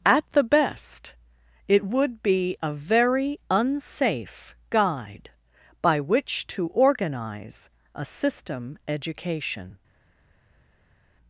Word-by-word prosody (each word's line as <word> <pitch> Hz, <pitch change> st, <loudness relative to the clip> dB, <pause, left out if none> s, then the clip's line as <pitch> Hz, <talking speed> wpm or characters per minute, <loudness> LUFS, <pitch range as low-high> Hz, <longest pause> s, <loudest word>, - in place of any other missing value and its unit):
At 295 Hz, +2 st, +5 dB
the 285 Hz, -, +5 dB
best 295 Hz, +4 st, 0 dB, 0.5 s
it 200 Hz, 0 st, +5 dB
would 245 Hz, +2 st, -1 dB
be 185 Hz, -2 st, +1 dB
a 155 Hz, -2 st, -2 dB
very 245 Hz, -, +2 dB
unsafe 260 Hz, +9 st, -1 dB
guide 155 Hz, -, 0 dB, 0.5 s
by 160 Hz, -4 st, +4 dB
which 195 Hz, -, 0 dB
to 175 Hz, -4 st, -3 dB
organize 135 Hz, -, 0 dB, 0.2 s
a 145 Hz, -, -7 dB
system 140 Hz, -, -3 dB
education. 150 Hz, -, -5 dB
185 Hz, 90 wpm, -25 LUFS, -, 0.5 s, At